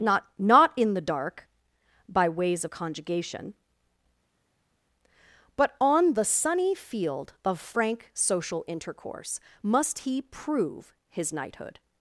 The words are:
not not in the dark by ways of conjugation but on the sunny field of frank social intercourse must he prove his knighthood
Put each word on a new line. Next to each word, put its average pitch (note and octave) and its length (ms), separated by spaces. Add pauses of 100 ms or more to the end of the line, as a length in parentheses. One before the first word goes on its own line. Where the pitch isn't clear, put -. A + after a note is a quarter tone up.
not G#3 240 (140)
not B3 360
in G#3+ 200
the F3 120
dark D3 400 (600)
by F3+ 180
ways F3 380
of D#3+ 80
conjugation E3 840 (2000)
but C#4 240
on D4+ 340
the G#3+ 100
sunny F4+ 500
field D#3 600 (100)
of F#3 160
frank A3+ 540
social E3+ 520
intercourse - 760 (220)
must A#3+ 360
he C4 220
prove - 720 (160)
his D#3+ 240
knighthood - 460 (220)